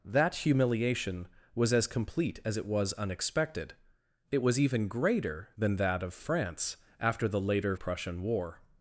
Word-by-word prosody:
That 155 +7 +3
humiliation 120 - +2 0.3
was 120 0 +3
as 120 -2 +5
complete 120 - -2
as 110 -1 -2
it - - -4
was 100 -1 0
unexpected. 105 - -2 0.6
It 140 -1 +2
was 125 +1 +3
even 125 -7 +3
greater 125 - 0
than 105 -2 +1
that 95 -2 +1
of 90 -1 -6
France - - -2 0.2
after 115 0 +1
the 105 -2 -1
later 100 -1 +1
Prussian 90 -1 -5
war. 95 -6 -3
110 Hz, 150 wpm, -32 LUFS, 95-125 Hz, 0.6 s, as